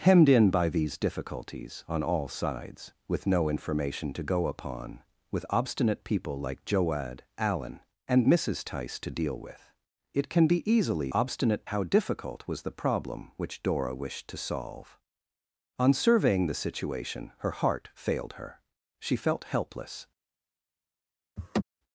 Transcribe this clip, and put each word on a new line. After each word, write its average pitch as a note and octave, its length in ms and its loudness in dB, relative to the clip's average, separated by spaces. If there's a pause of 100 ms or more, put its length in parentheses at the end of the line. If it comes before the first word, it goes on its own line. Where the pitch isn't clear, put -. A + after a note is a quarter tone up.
Hemmed F3+ 280 10
in A#2 200 8
by F2 180 4
these D#2 300 0
difficulties B1+ 880 -6
on D#2+ 140 0
all D2 260 0
sides, - 640 -6 (160)
with F2 200 -2
no F2 220 4
information D2 640 -2
to E2 100 -6
go F2+ 240 0
upon, A#1+ 560 -8 (260)
with - 220 -4
obstinate A2 520 0
people E2 360 -2
like C2+ 260 -6
Joad, D2 560 0 (160)
Allen, E2 440 -4 (260)
and B2+ 180 4
Missus C3+ 380 2
Tice C2 340 -6
to - 140 -6
deal C#2 280 -2
with, - 320 -16 (440)
it C#3 120 0
can E3 200 6
be F3 200 2
easily A2+ 460 2
obstinate A#2 520 0
how G#2 180 -2
difficult F2+ 640 -2
was D#2+ 160 -6
the - 160 -8
problem D2 600 -4
which - 260 -8
Dora C2+ 320 -2
wished C2+ 320 -10
to - 100 -10
solve. A1 600 -8 (800)
On C3 120 6
surveying C3+ 540 4
the D#2 80 -2
situation C2 840 -6
her G2 120 -2
heart F2+ 460 -2
failed - 380 -4
her; - 280 -14 (380)
she - 160 -2
felt - 300 -4
helpless. - 600 -6 (1900)